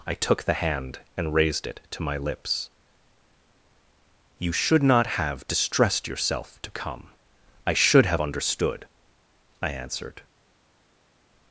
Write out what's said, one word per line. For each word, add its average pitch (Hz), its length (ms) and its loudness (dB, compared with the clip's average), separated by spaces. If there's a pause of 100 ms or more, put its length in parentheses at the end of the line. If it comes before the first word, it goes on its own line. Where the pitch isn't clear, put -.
I 80 100 -2
took - 300 0
the 85 80 0
hand 69 460 -4 (160)
and 80 180 -2
raised 78 340 2
it - 120 -10 (120)
to - 120 -6
my 73 140 -4
lips. - 520 -6 (1700)
"You 87 120 0
should 156 300 4
not 127 240 6 (160)
have 73 260 -4
distressed - 600 0
yourself - 560 -4
to - 80 -14
come; - 400 -10 (560)
I 85 80 0
should 127 320 6
have 82 160 0
understood," 73 680 -2 (760)
I 80 120 -2
answered. - 500 -10 (1300)